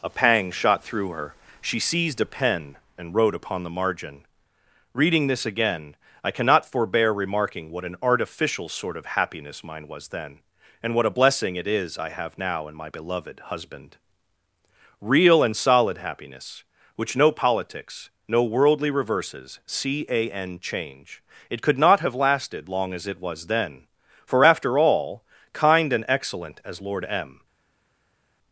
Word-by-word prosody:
A - - -5
pang 115 -6 +4
shot - - +2
through 100 -3 -5
her 75 -4 -9 0.3
she - - -2
seized 165 -1 0
a - - +2
pen, 70 -4 -2 0.2
and 85 -1 -12
wrote 110 -2 +3
upon 95 -1 -7
the 85 - -8
margin 85 -5 -5 0.7
"Reading 150 +2 +3
this 130 -2 -1
again, 95 -10 -2 0.3
I - - -1
cannot - - +4
forbear 110 +2 +1
remarking 100 -5 -3
what 90 +2 -9
an 90 0 -8
artificial 125 -1 0
sort - - -7
of - - -13
happiness 75 -2 -4
MINE 80 -2 -13
was - - -13
THEN, - - -11 0.4
and 115 0 -3
what 120 -1 +3
a 110 - -1
blessing 130 -8 +3
it 90 - -6
is 100 -6 -2
I - - -6
have - - -9
now 75 -1 -4
in 75 - -18
my 80 0 -12
beloved 90 +4 -9
Husband - - -12 1.0
REAL 160 - +7
and 110 -2 +1
solid 125 +1 +4
happiness, - - -11 0.3
which 115 +3 -5
no 150 +3 +6
Politics, 125 -4 -3 0.2
no 120 +2 +3
worldly 145 +5 +3
reverses 125 - -4
C 140 +2 -3
A 115 0 0
N 95 -2 -8
change; 70 -6 -9 0.3
it 120 - -7
could 150 -2 +2
not 175 +6 +7
have - - -2
lasted 135 -6 0
long 95 0 -3
as 90 +3 -8
it 95 -3 -7
was 85 -3 -8
then, 90 -13 -3 0.4
for - - +6
after - - +6
all, - - +2 0.3
kind 155 0 +5
and 115 - -1
excellent - - -3
as 85 - -11
Lord 100 -2 -6
M. 75 -10 -6
105 Hz, 160 wpm, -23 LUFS, 85-125 Hz, 1.0 s, REAL